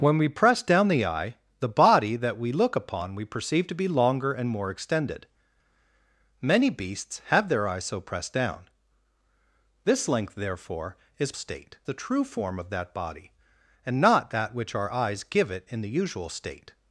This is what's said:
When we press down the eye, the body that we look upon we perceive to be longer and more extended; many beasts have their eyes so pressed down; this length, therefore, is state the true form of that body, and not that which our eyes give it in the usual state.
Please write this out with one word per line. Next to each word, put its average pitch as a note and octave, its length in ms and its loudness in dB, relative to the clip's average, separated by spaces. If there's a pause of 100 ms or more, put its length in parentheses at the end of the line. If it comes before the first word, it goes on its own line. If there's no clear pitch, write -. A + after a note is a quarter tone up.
When D3+ 160 4
we D#3 120 4
press A3+ 340 4
down F#3 240 4
the C#3+ 180 4
eye, E2+ 300 -2 (240)
the B2 100 -2
body C#3+ 460 6
that A#2 240 -4
we A#2+ 120 -2
look A3 240 0
upon A2 380 -4
we G2+ 100 -8
perceive D3+ 440 -2
to F3+ 80 -8
be F#3+ 120 -2
longer C3 460 2
and A#2+ 160 -4
more G2+ 220 -2
extended; C#3+ 560 -4 (1120)
many A3 300 4
beasts - 560 -8
have G3+ 220 2
their G#2+ 180 0
eyes F#2 180 -4
so G2 160 -6
pressed - 320 -8
down; A2+ 340 -4 (1160)
this - 240 2
length, A2+ 260 0
therefore, F#2 640 -8 (220)
is C#3 120 -2
state - 500 -12
the C#3 140 -8
true C4+ 300 -2
form F#2 340 -4
of F2 80 -10
that F#2 260 -6
body, E2 380 -8 (540)
and C3 160 0
not G3+ 300 4
that A2 220 -2
which A#2+ 220 -6
our G2+ 160 -2
eyes A2 320 -2
give F#3+ 260 0
it F#2+ 200 -8
in A2+ 100 -6
the G#2 80 -6
usual G#2+ 400 -4
state. - 460 -12 (160)